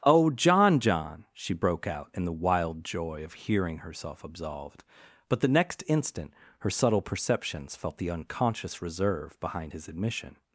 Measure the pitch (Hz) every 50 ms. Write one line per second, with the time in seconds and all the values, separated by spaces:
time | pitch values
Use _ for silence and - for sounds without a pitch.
0 | - 139 156 165 160 160 135 113 - 170 180 196 202 202 175 131 110 113 90 80
1 | 78 76 76 78 - _ _ - - - 95 82 - 90 85 78 - 101 82 73
2 | 73 _ - 90 90 87 82 80 87 90 90 87 85 82 80 82 82 - - 87
3 | 82 80 78 76 78 80 - - - - 107 101 92 85 80 78 - 80 78 -
4 | - 82 71 - - 82 80 90 82 76 73 73 71 71 _ - _ _ _ -
5 | - - _ _ _ _ 127 117 - 131 135 160 175 175 - - - - 151 156
6 | - - _ - 76 - _ _ - - _ _ - 104 - - - 120 110 101
7 | - - 101 - - - 120 - - - - 78 69 - - - - 82 - -
8 | 95 85 85 82 76 _ - - 127 117 107 - - 92 - - 87 85 80 90
9 | 95 101 92 76 71 - - _ - 82 - 87 80 78 78 80 78 - 80 85
10 | 104 117 - - - 73 73 _ _ _